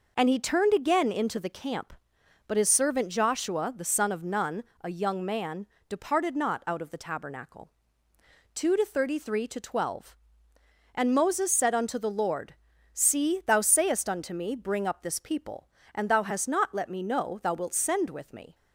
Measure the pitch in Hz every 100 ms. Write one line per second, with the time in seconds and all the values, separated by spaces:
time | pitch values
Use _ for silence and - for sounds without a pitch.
0 | _ - 254 262 - 339 415 403 247 359
1 | 254 196 220 226 180 - 277 240 - -
2 | _ _ _ _ - 214 202 - 277 262
3 | 185 185 220 254 - 170 180 240 170 -
4 | 208 180 175 202 160 175 - _ 175 175
5 | 196 190 185 220 165 170 202 _ _ 202
6 | - 302 339 277 269 160 - 170 156 160
7 | - 156 151 131 127 - - _ _ _
8 | _ _ _ _ _ - 320 392 415 285
9 | 269 302 240 214 240 240 - 233 151 -
10 | - - _ _ _ _ _ _ _ -
11 | 247 262 339 381 381 - 240 233 233 247
12 | 214 202 208 143 - - _ _ _ -
13 | - 285 294 370 294 214 208 311 349 240
14 | - 180 - 175 175 262 190 202 196 -
15 | 175 - - 311 - - _ _ - -
16 | 208 220 196 196 - 320 415 202 - 185
17 | 190 262 - 202 180 170 175 - - 381
18 | 302 143 - 107 - _ _